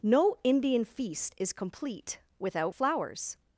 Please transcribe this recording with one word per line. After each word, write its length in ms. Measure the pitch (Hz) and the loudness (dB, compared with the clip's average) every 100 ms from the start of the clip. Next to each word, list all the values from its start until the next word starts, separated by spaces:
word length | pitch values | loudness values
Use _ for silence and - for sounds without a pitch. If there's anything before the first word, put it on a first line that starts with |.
No 340 | 214 254 392 - | 4 6 4 2
Indian 400 | 254 269 269 247 | 2 4 4 2
feast 520 | 226 - 233 151 - - | 0 -6 -6 -6 -10 -6
is 160 | 190 | -6
complete 640 | - 190 - 294 202 - - _ _ | -4 -8 -6 -8 -8 -12 -14 _ _
without 380 | 190 165 160 | -4 -2 -4
flowers. 680 | - 269 311 147 - - - _ | 0 -2 0 -4 -8 -12 -12 _